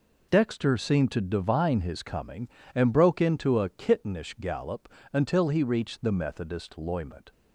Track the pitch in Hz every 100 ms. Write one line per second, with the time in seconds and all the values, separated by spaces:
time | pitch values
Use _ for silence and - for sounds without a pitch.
0 | _ _ _ 185 220 - 143 123 - 143
1 | 131 117 92 101 92 127 170 117 87 82
2 | - 82 69 85 120 - - 123 123 131
3 | 175 - 165 156 139 120 95 - - 226
4 | 107 87 - - 95 71 73 107 - -
5 | - 139 139 180 160 160 127 120 113 -
6 | 113 95 76 - 82 85 - - 80 87
7 | 73 - - _ _